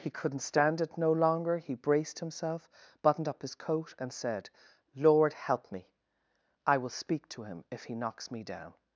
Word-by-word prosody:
He - - -4
couldn't 140 - -4
stand 150 +5 +3
it 165 0 -3
no 160 -1 +4
longer, 165 +1 +3
he 145 -5 -6
braced 145 +5 +1
himself, 165 0 -6 0.4
buttoned 155 +1 +4
up 145 - -5
his 135 0 -8
coat, 160 -1 -3
and 130 0 -7
said,' 115 -7 -5 0.5
Lord, 155 +1 +7
help 125 -6 -3
me! 95 -1 -11 0.8
I 140 - +6
will 125 -1 -3
speak 155 +5 -4
to 120 - -11
him 85 -6 -12
if - - -10
he 120 - -8
knocks 115 +1 -6
me 115 -3 -8
down. - - -12
150 Hz, 190 wpm, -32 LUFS, 125-160 Hz, 0.8 s, Lord